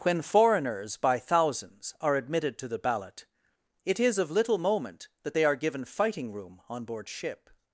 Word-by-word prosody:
When 175 -3 +2
foreigners 155 - +3
by 130 -2 +3
thousands 115 - 0
are 150 -2 +2
admitted 145 -1 -2
to 130 - -8
the 115 - -5
ballot, 110 -7 -4 0.6
it 190 +2 0
is 245 -3 +3
of 185 -5 0
little 220 +3 +3
moment 210 - -2
that - - -8
they 160 -1 +3
are 145 -2 +4
given 150 -4 -3
fighting 200 - -2
room 95 -2 -13
on 120 -1 -8
board 110 -3 -9
ship. - - -8
145 Hz, 180 wpm, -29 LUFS, 115-190 Hz, 0.6 s, are